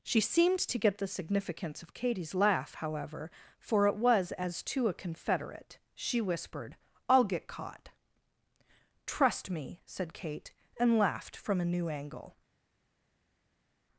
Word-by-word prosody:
She 225 - +3
seemed 340 - +4
to 250 - +1
get 205 -2 +3
the 200 - -2
significance 185 -3 -3
of 170 - -19
Katie's 215 -10 -2
laugh, 190 -7 +3
however, 155 +1 -6 0.3
for 205 -2 +3
it 205 - +3
was 215 -5 +4
as 180 -1 -4
to 255 -5 +1
a 185 - -2
confederate 170 -1 -4 0.2
she 240 - -1
whispered: 180 -6 -4 0.3
"I'll 260 -1 +8
get 190 -5 -3
caught!" - - -11 1.2
"Trust - - +2
me," 170 0 -6
said 175 -4 -7
Kate, 155 -4 -8 0.3
and 235 -1 +5
laughed 210 -3 0
from 200 -3 -1
a - - 0
new 175 -1 -1
angle. 145 -2 -8
185 Hz, 135 wpm, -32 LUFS, 170-220 Hz, 1.2 s, I'll